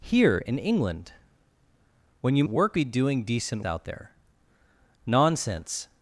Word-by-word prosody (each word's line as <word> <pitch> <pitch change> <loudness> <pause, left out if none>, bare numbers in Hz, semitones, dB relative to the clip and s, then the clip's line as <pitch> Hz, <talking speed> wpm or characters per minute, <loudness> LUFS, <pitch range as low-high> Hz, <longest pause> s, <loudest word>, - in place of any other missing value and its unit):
"Here, 235 -1 +4
in 125 +4 -4
England." 90 - -2 1.1
"When 125 +2 +1
you 140 - +5
work 210 0 +1
be 160 -5 +1
doing 130 0 -1
decent 115 -1 -3
out 80 0 -5
there? - - -13 1.0
Nonsense! 125 - +1
130 Hz, 120 wpm, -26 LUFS, 115-160 Hz, 1.1 s, you